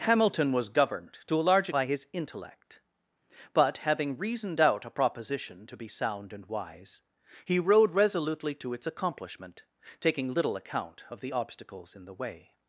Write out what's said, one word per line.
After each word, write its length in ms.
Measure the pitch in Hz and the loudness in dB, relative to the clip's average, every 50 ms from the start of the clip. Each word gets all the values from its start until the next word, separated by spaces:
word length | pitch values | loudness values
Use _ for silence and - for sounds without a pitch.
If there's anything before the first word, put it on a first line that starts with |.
Hamilton 500 | - 226 226 226 226 202 - - 147 139 | 4 4 4 6 4 4 4 2 0 2
was 180 | 131 123 117 101 | 2 0 0 2
governed 500 | 107 147 139 120 107 90 87 - - - - | 4 4 4 4 2 -8 -8 -14 -20 -20 -4
to 120 | - 156 156 | 0 0 2
a 40 | 160 | 4
large 260 | 180 185 196 180 - | 6 4 4 4 2
by 160 | 160 139 131 | 0 0 0
his 220 | 127 143 135 - _ | 0 -2 -4 -4 _
intellect, 720 | - 180 156 - - 104 87 - - _ _ _ - _ _ _ _ _ _ _ _ _ _ _ _ - - - _ | -6 -6 -6 -6 -8 -12 -12 -12 -16 _ _ _ -20 _ _ _ _ _ _ _ _ _ _ _ _ -20 -20 0 _
but 240 | 165 143 135 147 | 4 4 4 2
having 400 | - - 151 151 151 147 143 131 | -2 0 0 0 0 0 -4 -4
reasoned 420 | 127 185 220 240 220 - 196 165 147 | -4 -4 -4 -4 -4 -4 -4 2 4
out 240 | 160 139 107 104 - | 4 4 4 2 -4
a 60 | 117 | -8
proposition 760 | _ - 135 127 - 120 113 107 139 131 - - 98 90 104 | _ 0 0 0 0 -4 -6 -4 -4 -6 -6 -10 -14 -16 -16
to 100 | 110 120 | -16 -12
be 100 | 110 117 | -12 -10
sound 460 | 107 - - 131 113 104 101 104 95 104 | -10 -6 -4 -2 -2 -4 -6 -10 -12 -14
and 120 | 101 92 | -14 -10
wise, 520 | 90 110 107 92 85 82 82 98 - - - _ _ _ _ _ _ - - _ | -6 -6 -6 -6 -8 -14 -16 -16 -16 -16 -16 _ _ _ _ _ _ -20 -18 _
he 120 | - 180 | 0 0
rode 340 | 180 165 185 208 220 220 190 | 2 4 6 6 6 6 6
resolutely 600 | 165 190 208 208 202 175 151 156 160 156 - 151 143 | 4 2 2 4 2 -2 -2 -2 -4 -2 -4 -4 -4
to 180 | _ - 123 120 | _ -6 -6 -6
its 120 | 120 - | -4 -6
accomplishment, 760 | 165 - - 190 180 - - 98 90 - - 95 92 - - _ _ _ _ _ - - _ | -8 -6 -4 -4 -4 -4 -6 -12 -12 -12 -14 -14 -18 -18 -20 _ _ _ _ _ -20 -18 _
taking 320 | - - 156 - 131 127 127 | 0 0 0 2 -4 -2 0
little 240 | 165 156 127 101 | 0 0 0 -2
account 480 | 98 _ - - 127 92 82 _ - - - | -4 _ -6 -6 -6 -6 -6 _ -20 -16 -16
of 120 | - - | -14 -10
the 100 | 127 131 | -8 -6
obstacles 640 | 139 123 113 - - - 110 - 104 92 87 - - | -4 -4 -4 -6 -10 -16 -14 -14 -14 -14 -14 -14 -16
in 100 | 98 92 | -14 -16
the 80 | 92 | -16
way. 420 | 95 95 127 117 90 85 _ _ _ _ _ | -10 -8 -8 -10 -10 -12 _ _ _ _ _